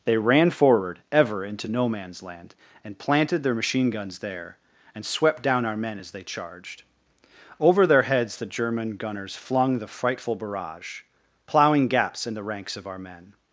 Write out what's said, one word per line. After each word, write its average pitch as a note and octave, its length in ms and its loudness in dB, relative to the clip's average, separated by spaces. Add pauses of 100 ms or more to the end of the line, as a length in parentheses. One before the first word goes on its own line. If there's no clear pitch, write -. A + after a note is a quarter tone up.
They A2+ 120 4
ran C3 320 4
forward G#2+ 500 4 (120)
ever G#2+ 340 2
into G#2 220 -8
No A#2+ 200 0
Man's G2 360 -6
Land, F2 320 -16 (280)
and G#2 140 -12
planted D3 460 0
their C3+ 100 0
machine B2+ 360 0
guns G#2 300 -8
there, F#2 380 -10 (380)
and G#2+ 100 -12
swept - 380 0
down B2+ 220 2
our G#2+ 120 -4
men A2 220 -6
as F#2 140 -16
they F#2+ 120 -12
charged. F2 600 -12 (800)
Over F3+ 240 6
their C#3+ 180 8
heads A#2+ 340 0
the A2+ 100 -6
German A2+ 500 -2
gunners G#2 380 -8
flung B2+ 440 0
the G#2 80 -8
frightful B2 480 -4
barrage, F#2+ 680 -8 (460)
plowing D3 420 4
gaps A#2+ 380 0
in A2+ 80 -6
the G#2+ 80 -8
ranks G2+ 340 -8
of F#2+ 100 -14
our F#2+ 120 -10
men. F#2 340 -18 (200)